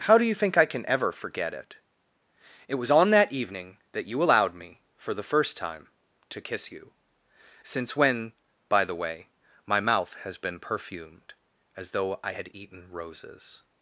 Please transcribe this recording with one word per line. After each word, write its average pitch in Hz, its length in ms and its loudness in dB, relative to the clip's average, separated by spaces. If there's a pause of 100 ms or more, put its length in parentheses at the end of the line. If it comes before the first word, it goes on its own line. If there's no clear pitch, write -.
How 220 120 8
do 233 80 4
you 226 80 0
think 202 240 0
I 160 80 8
can 131 220 -6
ever 123 240 0
forget 82 420 -6
it? - 220 -16 (920)
It 123 60 -4
was 123 160 -4
on 165 220 8
that 208 200 6
evening 92 460 -8 (140)
that 101 160 -6
you 123 160 0
allowed 110 340 6
me, 87 280 -20 (140)
for - 160 -8
the 101 140 -6
first 147 300 0
time, 80 320 -8 (420)
to 107 100 -12
kiss - 300 -10
you, 85 220 -20 (720)
since 123 320 -8
when, 120 380 2 (340)
by 101 160 4
the 90 120 -4
way, 82 340 -8 (360)
my 101 140 0
mouth 104 360 0
has 92 200 -12
been 87 240 -8
perfumed 85 720 -12 (460)
as 92 140 -14
though 98 300 -4
I 95 120 -8
had 95 240 -12
eaten 95 340 -20
roses." - 720 -14 (220)